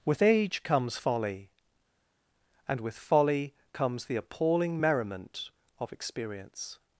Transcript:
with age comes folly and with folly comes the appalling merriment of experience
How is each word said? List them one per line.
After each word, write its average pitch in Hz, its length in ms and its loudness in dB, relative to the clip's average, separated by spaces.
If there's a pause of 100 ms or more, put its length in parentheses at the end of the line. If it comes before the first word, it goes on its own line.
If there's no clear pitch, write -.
with 151 200 2
age 214 400 4
comes 127 340 0
folly 104 560 -2 (1200)
and 135 120 -2
with 110 160 -8
folly 147 580 2 (180)
comes 123 340 -2
the 123 100 -2
appalling 165 640 0
merriment 113 720 -2 (280)
of 120 140 -8
experience - 840 -10 (200)